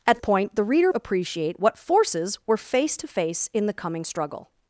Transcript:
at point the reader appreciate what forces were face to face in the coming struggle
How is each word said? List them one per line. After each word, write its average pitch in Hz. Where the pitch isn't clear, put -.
at 233
point 202
the 208
reader 330
appreciate 170
what 202
forces 202
were 220
face 277
to 320
face 170
in 208
the 208
coming 165
struggle 147